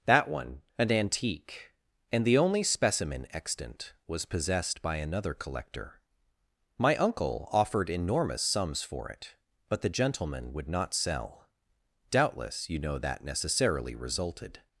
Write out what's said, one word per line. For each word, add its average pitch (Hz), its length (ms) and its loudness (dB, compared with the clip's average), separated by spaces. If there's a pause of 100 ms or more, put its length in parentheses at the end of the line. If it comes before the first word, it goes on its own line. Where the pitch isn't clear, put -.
That 131 220 6
one 69 340 -6 (160)
an 117 140 2
antique, - 800 -2 (380)
and 117 140 2
the 120 120 8
only 190 260 4
specimen 78 680 0
extant - 640 -8 (140)
was 82 180 -4
possessed 87 560 -2
by 80 140 -2
another 78 400 -2
collector. - 680 -10 (760)
My 139 180 4
uncle 76 560 0
offered 104 380 4
enormous 87 520 0
sums 85 400 0
for 60 280 -8
it, - 260 -14 (340)
but - 120 0
the - 80 0
gentleman 76 640 -2
would 71 140 -6
not 90 280 -2
sell. 67 500 -2 (640)
Doubtless - 580 0
you 80 120 -2
know 73 180 -2
that 67 260 -4
necessarily 69 680 0
resulted. 82 680 -6 (200)